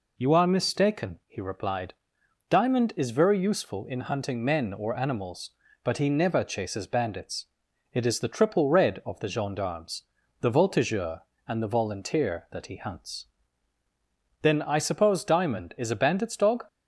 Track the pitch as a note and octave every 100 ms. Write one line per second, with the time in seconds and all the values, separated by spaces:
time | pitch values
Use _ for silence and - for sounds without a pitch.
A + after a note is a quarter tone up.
0 | _ _ B2+ D#3+ F3 F#3 - - G3+ G#3
1 | G2+ E2 _ - F#2+ F#2+ G2+ F#2+ F#2 _
2 | _ _ _ _ _ F3 B3 B3+ A#3 -
3 | B2+ A#2 F3+ G#3 F#3+ G3+ - G2 A2+ B2+
4 | A#2+ C#3 C3 A#2+ A#2+ D#3 A2 G2 G#2+ B2
5 | C#3 A#2 F#2 F2 - _ _ _ - A#2+
6 | C#3+ C#3+ F3+ D3 G#2 - F#2 A2 F#2 B2
7 | A#2 F#2+ - - - _ _ _ _ B2
8 | A#2+ - B2 - A3 F3+ C#3 F3 C3 G2
9 | - G2 G#2 G#2+ G2+ G2 F#2+ E2 E2 -
10 | _ _ _ _ B2 B2 G3 E3+ A#2+ G#2+
11 | E2+ D#2+ _ _ - A2+ A2 A#2 A2 G2
12 | - D#3+ A#2 E2+ _ G2 - F#2+ G#2+ F2+
13 | - - - _ _ _ _ _ _ _
14 | _ _ _ _ D3+ D3+ D3+ D3+ - D#3+
15 | G#3 F#3 - E3 F3+ G2 E2+ - A2+ A2
16 | C3+ F#3+ A3+ - G#3 A#3+ - _